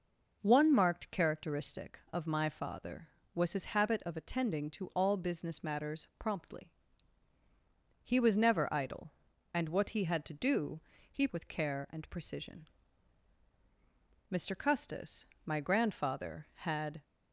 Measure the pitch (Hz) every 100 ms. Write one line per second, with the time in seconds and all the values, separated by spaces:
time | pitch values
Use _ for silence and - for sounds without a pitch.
0 | _ _ _ _ 202 254 311 254 180 175
1 | - - 160 156 160 147 - - - -
2 | _ 170 156 156 156 - - 85 - -
3 | 165 _ _ 170 175 196 - 208 214 220
4 | - 160 - 254 247 156 147 - 185 -
5 | 190 202 175 175 170 - 160 147 151 160
6 | - _ 220 196 - - - _ _ _
7 | _ _ _ _ _ _ _ _ _ _
8 | - 247 233 208 226 196 143 151 135 -
9 | - _ _ _ _ 170 160 175 202 220
10 | 170 170 - 147 254 269 147 160 _ -
11 | - - 277 170 - - 151 139 139 160
12 | - 175 - 143 - - 156 _ _ _
13 | _ _ _ _ _ _ _ _ _ _
14 | _ _ _ 180 - 190 285 294 - -
15 | - - - _ - 151 143 202 233 -
16 | 139 135 87 156 - - 170 151 151 151
17 | _ _ _